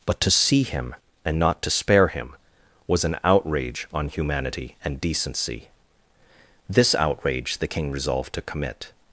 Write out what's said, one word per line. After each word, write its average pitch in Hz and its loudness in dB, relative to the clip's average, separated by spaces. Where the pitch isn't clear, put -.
But - 0
to 98 4
see 139 4
him 64 -4
and 80 0
not 82 2
to - -4
spare 98 4
him 65 -8
was 90 2
an 80 -2
outrage 76 2
on 73 -2
humanity - -4
and 69 -4
decency. 67 -4
This 120 4
outrage 69 -2
the 76 -2
King 73 -4
resolved 69 -4
to - -6
commit. - -8